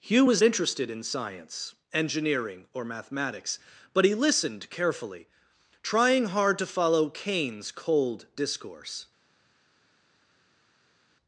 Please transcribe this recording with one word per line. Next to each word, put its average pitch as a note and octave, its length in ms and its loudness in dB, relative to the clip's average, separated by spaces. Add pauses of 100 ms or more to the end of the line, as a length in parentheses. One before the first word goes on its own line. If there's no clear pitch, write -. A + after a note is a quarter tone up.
Hugh B3 220 6
was B3 200 6
interested E3+ 460 2
in A2+ 140 -10
science, G2 680 -10 (200)
engineering, C#3+ 800 -2
or B2+ 100 -6
mathematics, A#2 760 -8 (340)
but F#3 100 4
he G3 100 6
listened F#3 560 0
carefully, A2+ 580 -4 (540)
trying B3 440 2
hard G3 340 0
to F#3+ 60 -2
follow E3 440 2
Kane's C#3 640 -6
cold C3 540 0 (100)
discourse. G2+ 720 -8 (2250)